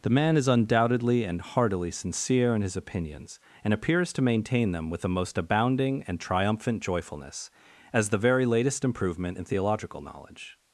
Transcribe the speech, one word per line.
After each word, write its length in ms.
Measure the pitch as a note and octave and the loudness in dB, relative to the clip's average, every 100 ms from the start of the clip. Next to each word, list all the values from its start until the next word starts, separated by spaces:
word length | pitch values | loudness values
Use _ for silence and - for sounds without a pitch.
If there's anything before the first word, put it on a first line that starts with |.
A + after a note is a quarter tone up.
The 60 | G#2+ | 2
man 280 | B2+ D#3 D#3+ | 2 4 4
is 100 | C3 | 4
undoubtedly 760 | A#2+ A2 A#2 A#2 B2 A#2+ A#2+ | 4 4 4 4 2 2 2
and 180 | G2+ E2+ | 0 -6
heartily 500 | E2+ - A#2+ F#2 F2 | -2 0 2 0 -4
sincere 640 | - F#2 - - B2+ B2 | -4 -6 -6 0 2 4
in 60 | A2 | 2
his 160 | G2 F#2 | -2 -4
opinions, 640 | - F#2+ D#2+ D2+ D2 - _ - | -6 -6 -6 -10 -16 -20 _ -6
and 100 | G#2+ | 0
appears 380 | G#2+ - E3+ F3 | 0 2 0 0
to 80 | - | 0
maintain 500 | B2+ A2+ G#2+ B2 A2 | 2 2 0 0 0
them 180 | E2+ D#2+ | -2 -4
with 120 | E2+ | -4
the 80 | F#2+ | -2
most 280 | F2+ F2+ - | -2 -2 -4
abounding 680 | E2+ G#2 A#2+ C3 C3+ C3+ - | 0 2 2 2 0 -2 -6
and 120 | F2 | -8
triumphant 600 | - F#2 G2+ G#2+ - A2 | -2 0 2 0 -2 -4
joyfulness, 720 | - F2 - D2+ C#2 - - _ - - - | -2 -4 -4 -12 -12 -14 -16 _ -20 -20 -2
as 160 | A#2 G#2 | 0 2
the 80 | G#2+ | 2
very 280 | A#2+ B2+ | 4 4
latest 380 | B2+ A#2 C3 - | 4 2 2 0
improvement 540 | C3 A#2+ F#2+ E2+ F2+ F2+ | -2 0 -2 -2 -6 -6
in 80 | |
theological 560 | F2 G2 G2 G#2+ F2+ D2+ | -4 0 0 -2 -4 -12
knowledge. 600 | C#2+ C#2+ C#2+ - - - _ | -14 -16 -18 -18 -20 -20 _